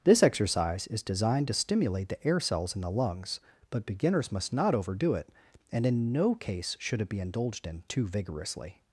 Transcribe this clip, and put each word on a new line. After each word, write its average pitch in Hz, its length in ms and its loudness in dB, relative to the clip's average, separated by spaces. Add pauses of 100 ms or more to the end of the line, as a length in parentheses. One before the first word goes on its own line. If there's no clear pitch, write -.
This 214 200 8
exercise 95 640 2
is 110 160 -6
designed 113 440 0
to - 60 -2
stimulate 98 560 0
the - 160 -8
air 165 140 2
cells 87 360 -2
in 98 60 -4
the 90 80 -2
lungs, 92 500 -2 (300)
but 120 160 -4
beginners 143 460 0
must 98 200 -4
not 156 220 2
overdo 107 400 0
it, 87 160 -4 (420)
and 120 140 0
in 120 260 2
no 175 220 2
case 92 460 -6
should 113 220 -2
it 98 80 -2
be 101 100 -4
indulged 104 480 -4
in 82 220 -8
too 123 200 -2
vigorously. 90 760 -6 (120)